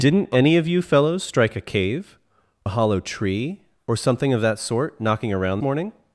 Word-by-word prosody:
"Didn't 180 +9 +4
any 140 +6 +6
of 165 -1 +1
you 175 +1 +2
fellows 160 +3 +2
strike 115 -3 +1
a - - -6
cave, 110 - -3 0.5
a - - -10
hollow 105 -1 +1
tree, 105 - -4 0.3
or 115 - 0
something 130 +4 +1
of 120 - +1
that 110 -1 +1
sort, 120 +8 -3
knocking 110 0 -1
around 95 +1 -1
morning?" 155 +10 -2
120 Hz, 185 wpm, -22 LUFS, 110-155 Hz, 0.5 s, any